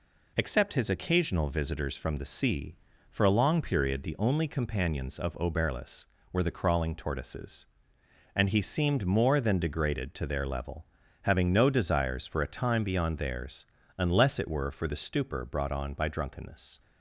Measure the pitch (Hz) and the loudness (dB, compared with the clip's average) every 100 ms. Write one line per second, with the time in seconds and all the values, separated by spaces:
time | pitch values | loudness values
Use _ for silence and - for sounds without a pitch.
0 | _ _ _ - - 214 202 143 104 92 | _ _ _ -2 2 2 2 0 0 -2
1 | - 175 165 87 73 78 73 73 69 - | 2 2 2 2 2 0 -2 -2 -4 -2
2 | 82 73 - - 131 78 78 - _ _ | -4 -2 -4 -2 0 0 -6 -14 _ _
3 | _ - 101 104 139 170 - 85 67 69 | _ 2 4 6 4 2 2 2 2 0
4 | 67 - 113 151 156 - 123 107 87 73 | -4 -2 0 0 -2 -2 -2 0 0 0
5 | 65 - 85 - 87 80 80 62 - - | -4 -4 -6 -2 0 2 0 -2 -8 -12
6 | - _ _ 90 85 - 92 85 82 80 | -12 _ _ -2 -2 0 2 2 0 -2
7 | - 69 - - - - - _ _ _ | -4 -4 -6 -10 -8 -10 -12 _ _ _
8 | _ _ _ 98 98 107 - - 147 143 | _ _ _ 0 2 2 2 0 0 2
9 | 90 104 123 147 117 92 82 76 76 69 | 2 4 4 4 4 2 2 0 0 0
10 | 67 - 73 71 67 65 64 67 - _ | -6 -6 -4 -2 -2 -4 -6 -12 -16 _
11 | _ _ - 92 87 95 135 131 90 73 | _ _ 0 4 6 6 6 4 2 0
12 | 65 64 - 78 71 - 123 113 101 92 | 0 -4 -4 -2 -2 -2 -2 0 0 0
13 | 82 78 71 62 62 - - _ _ - | 0 -2 -4 -4 -8 -12 -14 _ _ -2
14 | 87 92 135 - 82 76 69 - 80 - | 2 6 4 2 -2 -2 -4 -4 -4 -4
15 | - 143 135 67 60 73 71 69 69 71 | -4 -4 -4 -6 -4 -4 -2 -2 -4 -4
16 | 78 78 69 - - - - - _ _ | -4 -2 -6 -8 -12 -8 -10 -10 _ _